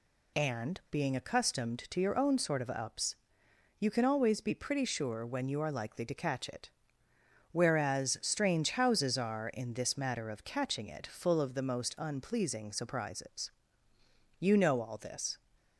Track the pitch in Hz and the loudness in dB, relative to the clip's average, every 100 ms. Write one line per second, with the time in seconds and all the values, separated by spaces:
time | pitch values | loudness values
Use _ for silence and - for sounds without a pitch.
0 | _ _ _ 151 147 117 120 185 _ 151 | _ _ _ 0 0 0 -4 -6 _ -2
1 | 139 131 - 247 233 - 117 120 - 180 | 0 -2 0 0 0 -2 -2 -4 -4 -2
2 | 190 202 285 269 - 139 120 117 110 - | 0 2 2 2 2 -2 -2 -4 -6 -6
3 | - - _ _ _ _ _ _ 208 240 | -6 -6 _ _ _ _ _ _ 0 4
4 | 254 285 233 214 - - - 285 254 - | 4 4 4 2 -2 -4 -2 -2 0 0
5 | 131 113 120 127 131 143 156 135 107 - | -2 -2 -4 -2 0 0 0 -2 -4 -6
6 | 120 143 170 131 - - - _ _ _ | -6 -2 -2 -2 -6 -12 -18 _ _ _
7 | _ _ _ _ _ 160 170 160 143 135 | _ _ _ _ _ 4 6 6 4 2
8 | 135 - - - 202 165 151 - 254 226 | 0 -2 -2 2 4 4 2 4 4 4
9 | 135 123 117 110 113 131 123 117 123 - | 2 0 -2 -2 -4 -4 -4 -2 -2 0
10 | 135 117 113 107 - 285 277 - 107 - | -2 -2 -4 -8 -6 -4 -2 -4 -6 -12
11 | - - 180 165 135 127 131 123 120 - | -14 -2 2 4 2 0 -2 -2 -2 -4
12 | 156 139 - 240 170 110 107 - 120 131 | -4 -6 -4 -2 0 -2 -6 -8 -4 -4
13 | 104 92 - - - _ _ _ _ _ | -4 -8 -12 -10 -12 _ _ _ _ _
14 | _ _ _ _ 180 208 175 127 110 107 | _ _ _ _ 4 6 6 2 -2 -8
15 | - - - - _ _ _ | -10 -6 -6 -8 _ _ _